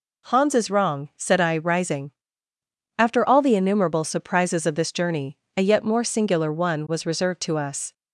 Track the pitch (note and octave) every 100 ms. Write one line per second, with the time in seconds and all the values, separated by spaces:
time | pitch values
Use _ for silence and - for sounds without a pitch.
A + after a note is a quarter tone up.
0 | _ _ - B3 D4 C4 G3 G3+ F#3+ C#3+
1 | D3 _ - F#3 E3+ D#3+ E3 F3 F3 C#3+
2 | C3+ _ _ _ _ _ _ _ _ -
3 | A#3 B3 A3+ C4+ C#4 G3+ F#3+ G#3 F3 D#3+
4 | D#3 E3+ - F3+ F3+ F3 E3 D#3 D#3+ -
5 | F3 D#3+ C3+ - _ - F#3+ G#3+ A3 A3+
6 | A#3 A#3 G#3+ E3+ D#3 D3+ F3 D#3 D3+ D#3+
7 | E3 D#3+ F#3 F3 - D#3 C#3+ C#3 - _
8 | _